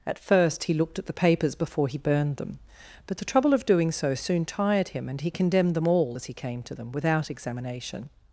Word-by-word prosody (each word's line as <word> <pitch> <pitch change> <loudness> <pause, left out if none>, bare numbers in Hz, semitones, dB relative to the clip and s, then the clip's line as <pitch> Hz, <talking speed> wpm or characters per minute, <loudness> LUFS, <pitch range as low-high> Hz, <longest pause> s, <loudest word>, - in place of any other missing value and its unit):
At - - -4
first 175 -6 +3
he 170 - 0
looked 160 +2 -1
at 195 - -6
the - - -7
papers 165 -5 +3
before 150 -3 -1
he 135 - -6
burned 145 -1 0
them; - - -9 0.5
but 195 - -6
the 205 - -7
trouble 270 +4 +4
of 265 -2 +2
doing 170 -6 +4
so 145 -4 -1
soon 170 +5 -1
tired 200 +1 0
him, 130 - -7
and 135 +2 -7
he 170 - -2
condemned 180 0 +2
them 165 0 0
all, 165 -8 +2
as 125 - -9
he 130 - -10
came 120 -1 -8
to - - -11
them, 120 +1 -12
without 155 +1 0
examination. 125 0 -8
160 Hz, 230 wpm, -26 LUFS, 135-180 Hz, 0.5 s, trouble